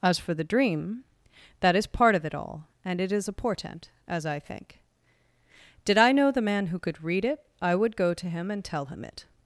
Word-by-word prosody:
As 180 -2 +4
for 170 - -4
the 160 0 -4
dream, 220 - 0 0.6
that 180 -2 +5
is 205 +2 +3
part 230 -4 +5
of 165 -4 -1
it 155 - -6
all, 155 0 -10 0.2
and 180 -1 -4
it 190 +1 -2
is 205 -1 -1
a 210 - -5
portent, 190 -7 -6 0.2
as 170 -2 -4
I 150 -2 -3
think." - - -16 1.1
"Did 205 +1 +5
I 235 +2 +9
know 275 0 +5
the 260 -2 0
man 205 -2 0
who 180 +2 -5
could 165 -2 -7
read 175 +5 -1
it, 295 +5 -2 0.2
I 175 0 +2
would 220 +3 +1
go 175 -3 +1
to 180 +1 -8
him 170 +3 -6
and 205 -2 -6
tell 150 -4 -5
him 140 - -13
it." - - -16
185 Hz, 230 wpm, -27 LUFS, 170-220 Hz, 1.1 s, I